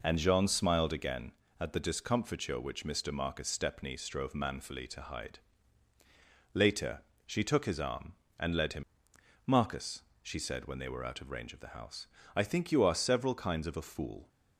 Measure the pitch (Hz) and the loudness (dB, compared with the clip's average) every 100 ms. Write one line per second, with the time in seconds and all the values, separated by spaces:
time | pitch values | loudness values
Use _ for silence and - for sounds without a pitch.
0 | 78 82 87 92 98 - 92 85 80 78 | 2 4 6 6 4 2 4 4 2 0
1 | 69 64 58 _ _ _ 80 87 85 80 | -4 -6 -8 _ _ _ -4 -2 -2 -4
2 | - 120 - 85 - 64 65 64 78 71 | 0 0 0 -6 -4 -4 -4 -6 -4 -4
3 | 73 71 67 65 - - 76 - 69 64 | -4 -4 -4 -4 -6 0 -2 -2 -10 -8
4 | - 73 67 73 69 65 - 64 62 - | -6 -4 -4 -2 -4 -4 -8 -10 -8 -12
5 | 67 62 55 - _ _ _ _ _ _ | -10 -10 -10 -16 _ _ _ _ _ _
6 | _ - - - _ - 104 - 64 - | _ -20 -20 -20 _ 6 6 6 -4 -6
7 | _ _ - - 104 147 117 78 71 62 | _ _ -4 -2 2 2 2 -2 -2 -4
8 | - - _ - 85 82 78 78 69 _ | -10 -18 _ -4 0 2 0 -4 -10 _
9 | _ - - - - 131 107 - - - | _ -20 -20 -10 4 4 4 -4 -8 -10
10 | _ _ - - - 64 - 65 65 64 | _ _ -8 -6 -4 -6 -6 -6 -6 -6
11 | 62 65 67 64 58 - - 60 55 - | -6 -8 -8 -8 -10 -14 -14 -12 -12 -14
12 | - - - - 104 175 170 147 92 85 | -14 -20 -4 -2 0 0 4 8 8 6
13 | - 123 131 123 98 80 80 80 - - | 4 4 4 0 0 0 0 -4 -6 -6
14 | 64 52 - _ _ | -6 -6 -16 _ _